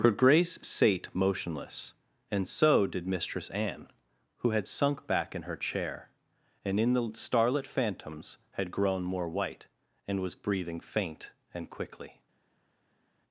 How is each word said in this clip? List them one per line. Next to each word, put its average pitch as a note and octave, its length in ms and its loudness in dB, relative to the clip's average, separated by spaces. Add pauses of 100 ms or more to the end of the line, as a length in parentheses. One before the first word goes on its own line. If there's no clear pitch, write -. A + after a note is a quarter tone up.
Her A#2+ 100 8
Grace D3 520 4
sate - 500 4
motionless F#2 800 -2 (380)
and G2 160 -2
so C3 400 4
did F2+ 180 -4
Mistress F2+ 460 -4
Anne, G2+ 420 -6 (440)
who - 120 0
had A2 180 0
sunk C#3+ 400 0
back F2 300 -2
in E2+ 60 -4
her E2 160 -6
chair, - 520 -4 (540)
and G2 140 0
in A#2+ 160 4
the A#2+ 200 0
starlit B2+ 520 0
phantoms F2 720 -4 (140)
had F#2 180 -4
grown F#2+ 320 0
more F2+ 280 -2
white, F2 360 -4 (400)
and G2 140 0
was F#2 160 -4
breathing E2+ 440 -2
faint E2+ 520 -4 (200)
and E2+ 160 -8
quickly. - 540 -10 (1080)